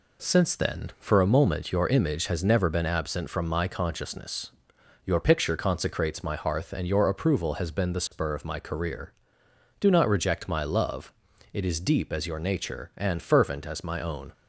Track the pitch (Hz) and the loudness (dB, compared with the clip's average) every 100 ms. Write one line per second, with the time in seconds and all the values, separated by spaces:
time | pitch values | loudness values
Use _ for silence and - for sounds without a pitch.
0 | _ _ - 180 175 - - 85 85 - | _ _ 2 4 4 0 -2 -2 -8 -12
1 | - 101 95 127 120 80 80 87 87 131 | 4 6 6 6 4 2 -2 0 2 2
2 | 78 76 - 85 95 113 90 85 82 85 | 2 -2 -2 0 2 4 4 0 0 0
3 | 82 90 80 90 82 82 90 - 87 82 | -2 -6 -4 -4 -2 0 -2 -2 -4 -4
4 | - - - - - _ _ _ _ _ | -10 -10 -10 -12 -12 _ _ _ _ _
5 | - 85 - 165 - 80 98 90 95 - | -2 2 4 2 2 0 0 0 -2 -2
6 | 80 - 78 76 80 78 - - 90 98 | -4 -4 -6 -4 -4 -4 -6 -6 0 2
7 | 98 98 160 123 82 73 85 78 90 87 | 2 2 0 0 0 -2 -4 -2 -2 -2
8 | - - 78 73 78 76 - 78 85 64 | -6 -4 -4 -4 -6 -8 -6 -4 -4 -6
9 | - _ _ _ _ _ _ _ 202 180 | -12 _ _ _ _ _ _ _ 4 4
10 | 110 101 90 85 - 80 76 98 82 69 | 4 2 2 -2 -2 -4 0 0 -2 -6
11 | - _ _ _ - 104 92 80 92 147 | -12 _ _ _ -8 -4 -2 -2 0 0
12 | 78 80 85 78 87 92 - 64 69 - | 0 -4 -4 -4 -2 -4 -4 -10 -12 -4
13 | 98 85 - 143 98 73 73 78 85 82 | -2 -2 2 4 4 -2 -6 -8 -6 -6
14 | 85 73 69 - | -4 -6 -10 -18